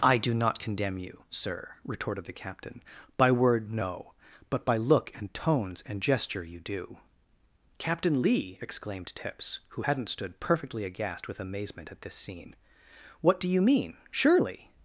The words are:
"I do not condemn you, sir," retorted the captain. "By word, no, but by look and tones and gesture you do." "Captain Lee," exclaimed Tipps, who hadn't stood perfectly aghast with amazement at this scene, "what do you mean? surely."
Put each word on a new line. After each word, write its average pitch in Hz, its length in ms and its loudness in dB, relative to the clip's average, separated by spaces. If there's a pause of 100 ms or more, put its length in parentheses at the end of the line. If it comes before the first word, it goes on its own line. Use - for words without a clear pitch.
"I 135 140 6
do 117 160 0
not 117 260 2
condemn 98 380 -2
you, - 320 -12
sir," - 540 -8
retorted 101 400 -6
the - 80 -12
captain. - 500 -12 (340)
"By 127 160 6
word, 120 400 4
no, 95 420 -4 (340)
but - 160 -2
by 120 120 4
look 120 400 4
and 101 180 -8
tones 107 520 0
and 101 160 -4
gesture 117 420 0
you 85 160 -12
do." 92 380 -8 (800)
"Captain 165 440 0
Lee," 139 400 2
exclaimed 98 520 -6
Tipps, - 460 -8 (100)
who - 120 -6
hadn't 131 300 -2
stood - 300 -8
perfectly 131 440 -2
aghast 95 440 -6
with - 120 -8
amazement 95 520 -8
at 95 100 -16
this - 140 -10
scene, - 400 -10 (680)
"what 185 180 6
do 180 80 0
you 180 140 4
mean? 190 360 4 (140)
surely." - 600 4 (120)